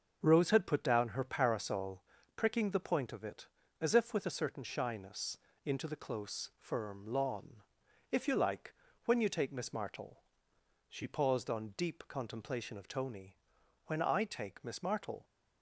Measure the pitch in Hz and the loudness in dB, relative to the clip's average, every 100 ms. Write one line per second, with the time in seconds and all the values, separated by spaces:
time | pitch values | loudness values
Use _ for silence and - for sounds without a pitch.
0 | _ _ 156 165 175 214 - 147 135 117 | _ _ 8 8 8 4 4 0 4 4
1 | 117 107 127 - 127 107 - 104 98 95 | 4 -2 -4 2 4 4 0 -2 -2 -8
2 | _ - _ - 220 233 208 185 - 160 | _ -20 _ -2 0 2 0 0 0 0
3 | 123 107 107 - - _ _ _ 156 220 | 0 -6 -8 -10 -20 _ _ _ 4 4
4 | - 175 175 - 147 - 127 - 123 110 | 4 -4 -2 -2 -4 -4 -6 -2 -2 -2
5 | 95 - - - _ _ - 135 156 151 | -8 -8 -8 -10 _ _ -4 -2 -4 -8
6 | - 113 104 - - _ - 127 104 98 | -6 -6 -6 -8 -10 _ -4 -4 -4 -8
7 | 104 127 135 104 82 107 - _ _ _ | -4 0 0 -2 -10 -20 -20 _ _ _
8 | _ 269 - 247 101 - - _ - _ | _ 0 2 4 4 2 -8 _ -20 _
9 | - 240 214 - 139 135 - 117 101 - | 0 4 4 2 0 -2 -4 -4 -4 -6
10 | 101 - _ _ _ _ _ _ _ - | -14 -16 _ _ _ _ _ _ _ -8
11 | 123 - 135 127 - 113 110 - 175 - | -6 2 2 2 0 -4 -4 -4 -4 -4
12 | - 139 117 117 - 127 - 104 - 135 | -8 -6 -4 -8 -4 -6 -4 -10 -6 -4
13 | 131 104 95 _ _ _ _ _ - 156 | -4 -6 -14 _ _ _ _ _ -6 0
14 | - 156 220 - 101 - 123 - 165 214 | 2 2 0 -4 -8 -8 -10 -6 -4 -4
15 | - 101 - _ _ _ | -4 -8 -10 _ _ _